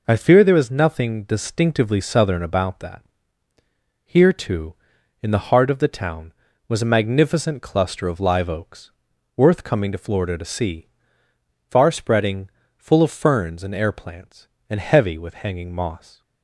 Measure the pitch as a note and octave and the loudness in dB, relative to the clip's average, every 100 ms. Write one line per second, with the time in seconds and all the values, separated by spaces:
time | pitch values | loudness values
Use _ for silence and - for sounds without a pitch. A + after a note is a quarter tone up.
0 | - A2+ - F#3 F#3+ F3 A#2 C3 D#3 - | 0 0 6 6 6 4 2 0 0 0
1 | A#2+ A2 G2+ A2 - - E3+ D3+ A2 G2+ | -4 -4 -4 -6 -4 -2 0 0 0 0
2 | - A#2+ G2+ F2 E2+ F#2 F#2 - - - | 0 2 2 0 -2 -2 -2 -6 -16 -16
3 | _ _ _ _ _ _ _ _ _ _ | _ _ _ _ _ _ _ _ _ _
4 | _ F3 F3+ F3+ - F2 D#2+ - _ _ | _ 4 4 2 -6 -6 -6 -16 _ _
5 | _ _ G#2+ G#2 - B2 C3 C3+ D3 - | _ _ -4 -4 2 4 4 0 -2 -2
6 | F2+ D#2+ D#2+ _ _ _ _ A2+ A#2 A2+ | -8 -8 -14 _ _ _ _ -4 2 0
7 | G#2+ C3 D#3 E3 D#3+ C#3+ - G2+ F2+ - | 2 2 2 0 -4 -8 -4 -2 -2 -2
8 | F#2 E2+ F#2+ F2+ F2 D#2+ E2 - - _ | -6 -2 0 0 -2 -6 -10 -20 -20 _
9 | _ _ _ - C#3+ F3 - G#2+ G2+ F#2 | _ _ _ 2 4 4 -4 -4 -4 -6
10 | - G2 F2 E2+ E2 - G#2+ E2 _ _ | -4 -2 -2 -6 -10 -6 -6 -6 _ _
11 | _ _ _ _ _ _ _ B2+ D#3 - | _ _ _ _ _ _ _ 2 2 0
12 | - A2 G2+ G2 F#2+ _ _ _ - D#3+ | -2 0 0 -6 -12 _ _ _ 0 2
13 | D#3+ - D#3 C3 E2 E2 F#2+ G2 G#2+ - | 2 0 0 0 -4 -8 -10 -4 -4 -4
14 | - E2+ - _ _ _ _ G2+ - D3+ | -14 -16 -20 _ _ _ _ -8 2 2
15 | G2 D#2+ E2+ - G#2 F2+ F2+ F2 F2 E2 | 2 -6 -12 -10 -8 -8 -10 -6 -6 -8
16 | _ _ _ _ | _ _ _ _